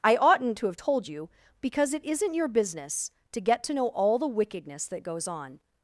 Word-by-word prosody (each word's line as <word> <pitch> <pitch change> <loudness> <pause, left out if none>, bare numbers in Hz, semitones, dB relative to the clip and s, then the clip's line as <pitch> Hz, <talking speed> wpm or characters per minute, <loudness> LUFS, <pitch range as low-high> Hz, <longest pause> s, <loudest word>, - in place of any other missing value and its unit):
"I 220 +2 +8
oughtn't 255 - +5
to - - -2
have 185 -5 -2
told 270 - -1
you, 155 +2 -11 0.3
because 290 +2 +1
it 310 - -5
isn't 325 +4 0
your 330 -1 +1
business 170 - -1 0.2
to 235 - -5
get 235 +5 +3
to 300 - -2
know 255 -3 +1
all 210 +2 +3
the 310 - -1
wickedness 190 - -3
that 180 - -9
goes 165 0 -5
on. 145 -6 -9
220 Hz, 215 wpm, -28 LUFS, 170-280 Hz, 0.3 s, I